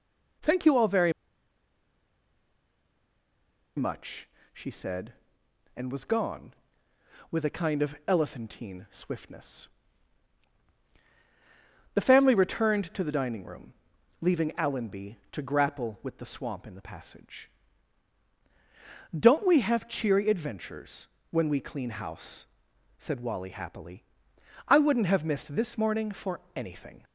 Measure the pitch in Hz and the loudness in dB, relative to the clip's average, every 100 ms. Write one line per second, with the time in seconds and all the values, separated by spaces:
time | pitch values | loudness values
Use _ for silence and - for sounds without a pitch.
0 | _ _ _ _ - 359 320 262 214 185 | _ _ _ _ 2 6 6 6 4 4
1 | 175 - _ _ _ _ _ _ _ _ | 4 0 _ _ _ _ _ _ _ _
2 | _ _ _ _ _ _ _ _ _ _ | _ _ _ _ _ _ _ _ _ _
3 | _ _ _ _ _ _ _ - 113 82 | _ _ _ _ _ _ _ -4 -2 -4
4 | - - - _ _ - 139 - 104 92 | -10 -14 -16 _ _ -12 -10 -6 -4 -4
5 | 110 - _ _ _ _ _ - 127 131 | -6 -16 _ _ _ _ _ -8 -6 -6
6 | - 226 143 78 - _ _ _ _ _ | -2 0 0 -6 -14 _ _ _ _ _
7 | _ - - 165 143 - 165 147 147 147 | _ -20 -6 -2 -2 -2 -2 0 -2 -2
8 | - 180 147 123 113 - 110 92 101 - | 0 2 2 -4 -10 -10 -10 -10 -14 -16
9 | - 120 - - - - - _ _ _ | -8 -8 -8 -16 -14 -16 -16 _ _ _
10 | _ _ _ _ _ _ _ _ _ _ | _ _ _ _ _ _ _ _ _ _
11 | _ _ _ _ _ - _ _ _ - | _ _ _ _ _ -20 _ _ _ 0
12 | - 262 269 214 180 - 220 208 175 - | 8 8 8 6 4 2 2 2 -2 -4
13 | 156 139 127 113 92 90 - - _ _ | -2 0 -2 -4 -8 -12 -16 -20 _ _
14 | _ _ 170 165 151 160 151 135 117 98 | _ _ 0 2 0 0 -2 -2 -4 -6
15 | 98 113 _ - 135 143 139 - 117 104 | -10 -12 _ -8 0 2 2 0 -6 -4
16 | 131 - - - 123 98 110 92 - 85 | -10 -8 -12 -6 -6 -6 -10 -14 -14 -14
17 | - - - - - _ _ _ _ _ | -14 -18 -18 -18 -18 _ _ _ _ _
18 | _ _ _ _ _ _ _ _ - - | _ _ _ _ _ _ _ _ -20 -20
19 | - 160 226 302 415 330 196 233 - - | -10 6 6 6 4 4 4 -2 -2 -2
20 | 214 196 208 196 147 104 - 78 69 - | 2 4 2 0 -2 -8 -10 -12 -12 -14
21 | - _ _ 160 160 143 - 147 123 107 | -16 _ _ -2 0 -2 -4 -6 -6 -6
22 | 92 82 - - - _ _ _ _ _ | -8 -8 -12 -14 -18 _ _ _ _ _
23 | - 131 120 98 92 98 87 101 85 92 | -6 -4 -4 -4 -6 -6 -8 -8 -12 -14
24 | _ _ _ _ - - - 294 294 247 | _ _ _ _ -20 -20 4 4 6 2
25 | 180 190 156 143 - 147 233 - 214 214 | 2 2 0 -4 -2 -2 -2 -2 -2 -2
26 | 214 202 190 175 _ - 104 87 - 113 | -4 -6 -6 -6 _ -8 -8 -10 -16 -18
27 | _ | _